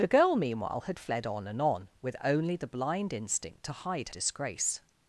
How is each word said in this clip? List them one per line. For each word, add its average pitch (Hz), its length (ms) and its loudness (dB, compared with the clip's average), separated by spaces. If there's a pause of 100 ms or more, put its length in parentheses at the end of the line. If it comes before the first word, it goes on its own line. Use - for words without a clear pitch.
The 202 60 4
girl 330 280 8
meanwhile 117 520 0
had - 100 -4
fled 120 300 -2
on 104 180 -4
and 107 160 -4
on, 101 260 2 (140)
with 127 220 -4
only 160 320 2
the 165 100 -8
blind 151 480 -2
instinct - 520 -6
to 147 60 -6
hide 170 380 -6
disgrace. - 760 -4 (260)